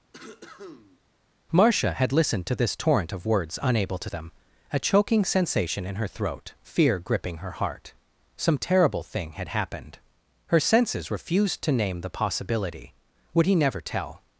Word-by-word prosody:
Marcia 205 Hz, +7 st, +5 dB
had 130 Hz, 0 st, 0 dB
listened 135 Hz, -, +2 dB
to 125 Hz, -, 0 dB
this 120 Hz, -3 st, 0 dB
torrent 140 Hz, -, +1 dB
of 95 Hz, 0 st, -8 dB
words 95 Hz, -7 st, 0 dB
unable 110 Hz, -8 st, 0 dB
to -, -, -8 dB
them, 80 Hz, -1 st, -9 dB, 0.4 s
a -, -, -1 dB
choking 205 Hz, +1 st, +3 dB
sensation 155 Hz, -, 0 dB
in 95 Hz, 0 st, -6 dB
her 110 Hz, -1 st, -2 dB
throat, -, -, -6 dB
fear 135 Hz, -, +2 dB
gripping 85 Hz, -1 st, -3 dB
her 90 Hz, +1 st, -8 dB
heart. -, -, -6 dB, 0.4 s
Some 155 Hz, -4 st, +1 dB
terrible 180 Hz, -2 st, +3 dB
thing 85 Hz, -7 st, -7 dB
had -, -, -8 dB
happened. -, -, -5 dB, 0.5 s
Her 165 Hz, -, +5 dB
senses 225 Hz, +9 st, +2 dB
refused 195 Hz, +3 st, 0 dB
to 155 Hz, -, +2 dB
name 100 Hz, -8 st, -1 dB
the 95 Hz, -, -6 dB
possibility. 100 Hz, +1 st, -3 dB, 0.4 s
Would 165 Hz, -1 st, +5 dB
he 195 Hz, 0 st, +4 dB
never 140 Hz, -, +2 dB
tell? -, -, -6 dB
120 Hz, 155 wpm, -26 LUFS, -, 0.5 s, Marcia